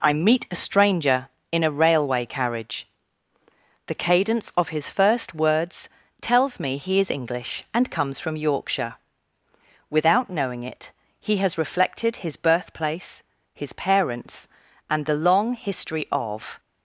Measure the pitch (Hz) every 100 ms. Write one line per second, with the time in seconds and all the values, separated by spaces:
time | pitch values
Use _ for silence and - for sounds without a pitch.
0 | 151 151 185 247 - - - 196 202 180
1 | 139 127 127 _ _ 165 160 143 160 160
2 | 143 127 120 131 123 117 113 - - _
3 | _ _ _ _ _ _ _ _ - -
4 | 175 180 196 226 - - 170 156 - -
5 | 196 233 - 160 156 156 170 - - _
6 | _ _ - 247 269 - 143 139 180 190
7 | 196 143 123 123 120 - - 233 254 -
8 | 139 139 165 156 151 143 - - 117 -
9 | _ _ _ _ _ _ _ _ _ 151
10 | 160 185 - 175 131 123 120 - - _
11 | _ _ - 202 190 - 151 - 185 -
12 | 226 - 170 - 165 165 - - 156 165
13 | - - _ _ _ - 143 - 190 196
14 | 156 120 - - - _ _ _ _ 156
15 | 147 151 170 190 220 247 - 185 - 160
16 | - 143 113 107 - - _ _